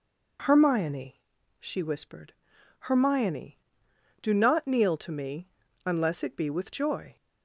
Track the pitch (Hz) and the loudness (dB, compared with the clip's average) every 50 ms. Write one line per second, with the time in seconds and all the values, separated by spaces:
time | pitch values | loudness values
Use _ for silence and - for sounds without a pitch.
0 | _ _ _ _ _ _ _ - - - 285 294 302 285 262 220 175 151 143 135 | _ _ _ _ _ _ _ -6 2 6 6 8 8 6 4 2 0 -2 -4 -6
1 | 127 131 _ _ _ _ _ _ _ _ _ _ - - - 190 165 156 151 143 | -10 -12 _ _ _ _ _ _ _ _ _ _ -16 -8 -6 -6 -4 -4 -4 -6
2 | - _ - - 156 - _ _ _ _ _ _ _ _ _ _ - - 262 254 | -6 _ -16 -18 -18 -20 _ _ _ _ _ _ _ _ _ _ -2 0 2 2
3 | 262 277 277 269 233 190 151 127 - 143 - _ _ _ _ _ _ _ _ _ | 4 2 2 2 0 -2 -2 -4 -10 -12 -20 _ _ _ _ _ _ _ _ _
4 | _ _ _ _ - 220 208 202 214 247 302 330 - 277 262 247 214 190 165 151 | _ _ _ _ -2 0 2 4 4 4 2 2 0 0 2 2 4 2 2 -2
5 | - - 156 147 139 135 139 160 185 _ _ _ _ _ _ _ _ 180 170 165 | -4 -8 -6 -6 -6 -6 -8 -8 -10 _ _ _ _ _ _ _ _ -4 -2 0
6 | 160 160 175 - - 262 _ - 156 147 143 170 190 - - - 285 302 254 156 | 0 -2 -2 -2 -6 -8 _ -4 -4 -2 -2 -4 -6 -8 -8 -4 -4 -4 -4 -4
7 | 156 135 - _ _ _ _ _ | -8 -16 -20 _ _ _ _ _